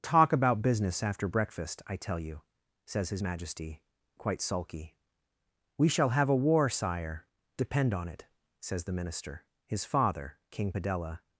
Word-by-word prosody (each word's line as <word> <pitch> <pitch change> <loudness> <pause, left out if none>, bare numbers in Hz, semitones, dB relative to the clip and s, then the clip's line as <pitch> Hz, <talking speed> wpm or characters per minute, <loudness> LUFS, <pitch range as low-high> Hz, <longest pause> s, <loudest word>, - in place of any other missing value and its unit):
'Talk 160 -1 +7
about 125 -6 +4
business 105 -6 +1
after 100 -1 -1
breakfast, 110 +4 -2
I - - -5
tell 85 - -5
you!' 80 -1 -9 0.4
says 100 -5 -3
His 100 0 -4
Majesty, 80 -4 -6 0.3
quite - - -3
sulky. 80 -2 -4 0.8
'We 155 +3 +6
shall 150 -2 +4
have 140 +3 +4
a 140 - +5
war, 150 +2 +5
Sire, 85 -7 -3 0.3
depend 135 -3 +1
on 90 -2 -4
it,' 85 - -14 0.3
says 90 -2 -5
the 95 - -6
Minister. 90 -2 -6 0.2
'His - - -3
father, - - 0
King 100 -3 -3
Padella. 90 -4 -4
95 Hz, 155 wpm, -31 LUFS, 85-130 Hz, 0.8 s, Talk